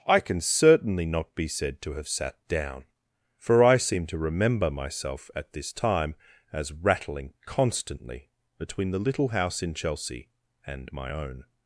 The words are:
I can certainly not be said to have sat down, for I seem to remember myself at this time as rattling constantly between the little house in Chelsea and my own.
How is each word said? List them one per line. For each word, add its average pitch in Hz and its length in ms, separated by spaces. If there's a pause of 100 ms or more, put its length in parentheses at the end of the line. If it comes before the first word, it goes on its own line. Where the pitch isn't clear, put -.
I 95 120
can 90 220
certainly 104 640
not 82 300
be 82 120
said 71 360
to 73 100
have - 140
sat - 300 (100)
down, 69 380 (520)
for 117 260
I 123 140
seem 90 300
to 85 100
remember 87 540
myself 69 640
at - 180
this 71 180
time 82 440 (360)
as 73 200
rattling 76 640 (120)
constantly 67 840 (280)
between 95 340
the 95 80
little 131 300
house 90 340
in 85 100
Chelsea 73 560 (360)
and 67 260
my 67 220
own. 69 340 (200)